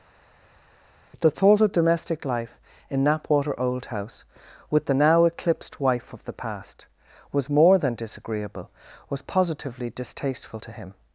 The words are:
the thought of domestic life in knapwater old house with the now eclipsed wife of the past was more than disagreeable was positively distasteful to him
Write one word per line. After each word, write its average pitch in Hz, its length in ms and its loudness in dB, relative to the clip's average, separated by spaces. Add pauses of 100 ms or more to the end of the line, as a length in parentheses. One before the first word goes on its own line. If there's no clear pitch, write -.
(1200)
the 156 100 6
thought 202 300 4
of 214 100 4
domestic 165 540 0
life 120 340 -4 (300)
in 135 140 0
knapwater 147 560 2
old 127 260 -2
house 107 380 -6 (460)
with 151 160 2
the 139 80 0
now 160 320 4
eclipsed - 540 -2
wife 127 340 -2
of 113 100 -16
the - 100 -8
past - 540 -10 (440)
was 143 180 0
more 165 280 6
than 135 180 0
disagreeable 104 760 -6 (400)
was 139 120 -4
positively 139 680 -2
distasteful - 680 -6
to 107 140 -10
him 98 220 -12 (200)